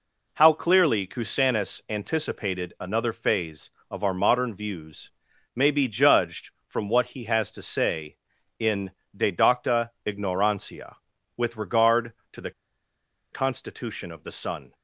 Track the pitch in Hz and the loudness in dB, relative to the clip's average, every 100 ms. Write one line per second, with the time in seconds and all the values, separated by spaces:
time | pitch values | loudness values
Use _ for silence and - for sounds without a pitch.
0 | _ _ _ - 165 156 165 185 170 110 | _ _ _ 6 6 6 2 4 4 2
1 | 95 - 110 - 131 113 98 - - 107 | -2 -6 -4 0 0 0 -2 -8 -6 -6
2 | 101 160 - - 101 92 87 - 92 110 | -2 -4 -4 -4 -4 -4 -6 -8 -4 -2
3 | 117 - 123 104 82 78 - _ _ 95 | -2 -2 -2 0 -2 -12 -20 _ _ -2
4 | 98 92 101 123 123 98 107 90 78 78 | -2 2 2 2 0 -6 -6 -6 -10 -16
5 | - _ _ _ _ - 143 143 131 101 | -20 _ _ _ _ 0 0 2 -2 4
6 | 143 113 87 82 - _ _ 117 101 120 | 6 6 2 -8 -16 _ _ -4 0 0
7 | 120 131 107 113 107 - - - 117 82 | 0 -8 -2 -2 -2 -8 -8 -2 -2 -2
8 | 78 _ _ _ _ _ 110 101 95 _ | -8 _ _ _ _ _ -2 0 -4 _
9 | _ 98 110 87 113 123 131 120 113 _ | _ -2 -2 4 2 4 0 0 -2 _
10 | - 101 98 92 104 101 - 82 - - | -8 -4 -2 2 0 0 -8 -12 -16 -20
11 | _ _ _ - 117 113 98 117 113 117 | _ _ _ -4 -4 -2 -2 4 4 4
12 | 117 _ _ - 90 _ _ _ _ _ | -2 _ _ -12 -12 _ _ _ _ _
13 | _ _ _ - 135 123 - - 120 - | _ _ _ -4 -4 -2 -10 -8 -10 -8
14 | 90 82 87 - 101 82 65 _ | -10 -10 -12 -6 -6 -6 -8 _